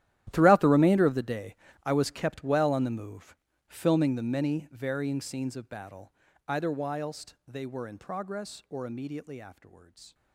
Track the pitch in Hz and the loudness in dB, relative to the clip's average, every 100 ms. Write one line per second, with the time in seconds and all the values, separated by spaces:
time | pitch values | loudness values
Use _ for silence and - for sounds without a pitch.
0 | _ _ - - 170 196 151 143 165 196 | _ _ -6 6 8 8 8 8 6 6
1 | 165 127 120 113 95 - - _ 139 143 | 4 2 -4 -8 -8 -16 -20 _ -2 0
2 | 139 - 160 - 139 143 151 135 127 113 | 0 -2 -4 -4 -2 2 2 2 -2 -4
3 | 104 98 - _ _ _ _ - 165 160 | -10 -16 -20 _ _ _ _ -2 2 4
4 | 147 123 117 135 147 151 151 120 131 139 | 4 0 -2 -2 -2 -2 -6 -8 -6 -4
5 | 139 139 - 131 131 127 113 107 98 95 | -2 -4 -6 -6 -6 -8 -12 -14 -14 -16
6 | 98 _ _ _ - 143 165 143 143 147 | -20 _ _ _ -6 -2 -2 -2 -4 -4
7 | 151 156 - _ - 135 131 127 113 101 | -6 -10 -18 _ -14 -10 -10 -8 -10 -12
8 | - 190 196 202 202 - _ 139 123 117 | -10 -10 -6 -8 -10 -16 _ -8 -8 -8
9 | 139 147 151 131 104 - 92 90 87 - | -8 -10 -12 -16 -16 -20 -20 -20 -20 -20
10 | - _ _ | -20 _ _